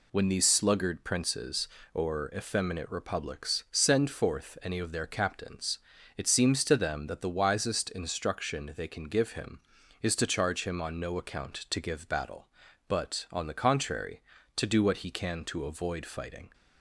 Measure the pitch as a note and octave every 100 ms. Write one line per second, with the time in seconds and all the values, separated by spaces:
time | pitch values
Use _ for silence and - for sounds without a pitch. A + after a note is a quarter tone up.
0 | _ G2 G2 F#2 - - G2+ G2+ F2+ E2
1 | - F2+ E2+ - B1+ - - - - -
2 | D#2+ D2+ D2 G2+ - G#2+ F#2 E2 - F2+
3 | - E2+ C#2+ C2 - - - - - C#3
4 | C#3+ - G2+ D2+ - - F#2 F2+ F2 D#2+
5 | D#2+ - G2 - - - - - _ -
6 | - - F#2+ - B2+ C3+ - D3 E2+ D2+
7 | D2+ F2 F#2 F2+ G2 G#2 A#2 A2 - F#2+
8 | E2 - G#2 - - D#2 D2 D2 D#2+ -
9 | D2+ G#2 A#2 - - - _ - - -
10 | A#2 - A#2 - F2+ F2 G2 F2+ E2 E2
11 | F2 F2 - - C#2 - - - - D#2+
12 | E2+ D2+ B1+ - - _ - _ _ F#2
13 | C#2+ - - F2+ D#2 D2 B2 C#3 - A1
14 | G1+ - _ - _ - G#2+ A2 G2+ F2+
15 | F#2 - F#2 E2+ D#2+ E2+ E2+ E2+ F2 E2+
16 | D2+ - B1 - - _ _ _